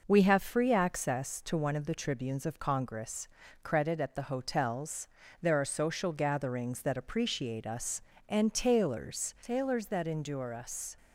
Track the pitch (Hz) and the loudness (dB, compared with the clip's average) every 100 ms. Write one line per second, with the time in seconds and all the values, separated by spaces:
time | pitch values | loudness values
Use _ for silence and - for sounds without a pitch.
0 | - 202 196 196 - 240 247 220 180 - | 8 8 8 6 4 0 4 4 4 0
1 | - 123 135 - - 165 147 147 147 160 | -2 -2 -4 -8 -4 0 0 0 -2 -4
2 | - 127 127 135 160 - - 131 131 110 | -2 -2 -2 -2 -4 -4 -2 0 -2 -6
3 | 110 - - - - - - 156 151 165 | -8 -10 -12 -18 -20 -16 0 0 2 0
4 | 135 - 135 131 - 160 123 120 151 - | -2 -4 -6 -6 -2 0 0 -2 -6 -10
5 | - _ - - 170 151 139 - 156 - | -12 _ -20 -2 2 2 2 0 -2 0
6 | 185 151 147 143 135 123 120 123 147 127 | -4 0 0 0 -2 -2 -4 -2 -2 -2
7 | - 226 233 - 123 113 110 117 - - | -2 -2 0 -2 -4 -4 -4 -6 -4 -6
8 | - - - 214 220 - 247 240 175 113 | -10 -20 -2 2 2 2 4 4 4 -2
9 | 69 - - - - 247 269 247 202 190 | -8 -8 -8 -8 -6 -4 0 -2 -2 -2
10 | 165 156 143 139 123 117 120 - - - | -2 -2 -4 -4 -4 -8 -8 -10 -10 -12
11 | - | -20